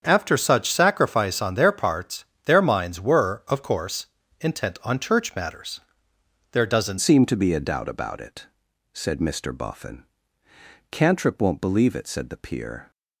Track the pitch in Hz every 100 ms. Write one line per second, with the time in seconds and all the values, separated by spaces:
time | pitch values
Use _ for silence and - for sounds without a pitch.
0 | - 202 - 139 - 127 - - 185 202
1 | 143 113 98 - 101 95 180 202 95 82
2 | - - _ _ - 175 175 101 87 87
3 | 104 156 95 101 - 139 - 95 85 -
4 | - _ _ _ 165 - 101 - - 131
5 | - 233 - 98 85 - - - _ _
6 | _ _ _ _ _ 123 110 113 101 95
7 | - 143 123 107 92 80 71 69 64 -
8 | 53 - 53 - - _ _ _ _ -
9 | - 76 80 - 67 64 55 - 52 62
10 | _ _ _ _ _ - - - _ -
11 | 156 185 127 - 98 76 95 98 123 -
12 | - - 64 - - 64 57 58 - _
13 | _ _